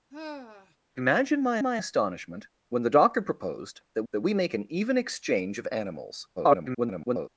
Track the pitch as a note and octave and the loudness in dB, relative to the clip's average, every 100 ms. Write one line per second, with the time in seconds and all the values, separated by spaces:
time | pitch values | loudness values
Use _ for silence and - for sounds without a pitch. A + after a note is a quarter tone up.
0 | _ C#4+ D#4 D4 A#3+ G3+ F#3+ _ _ - | _ -14 -12 -12 -14 -20 _ _ _ -2
1 | B2+ F3 C4+ D4 B3+ A3+ B3+ A#3 - C3+ | 2 4 4 2 2 2 0 -2 0 0
2 | F#2+ F2 - F2 - _ _ A#2+ A#2 C#3 | 0 -2 -12 -14 -16 _ _ 0 4 6
3 | G3+ A#3+ G3 - F#2 C#2 - - _ A2+ | 6 4 -4 -4 -6 -8 -12 -18 _ -6
4 | A2 G#2+ E3+ G3+ F3 G#2+ G#2 E3 A3 B3+ | -2 -2 0 0 0 -2 -4 -4 0 0
5 | A#3+ - - G#2+ F#2 G2+ - A2+ G2 D2+ | -2 -8 0 0 0 -6 -4 -4 -6 -8
6 | G#1+ - - - E3+ F#3+ D3 B2 A#2+ F2+ | -12 -14 -12 0 4 4 2 -2 -2 -2
7 | A2+ A#2 D2 | -2 -4 -4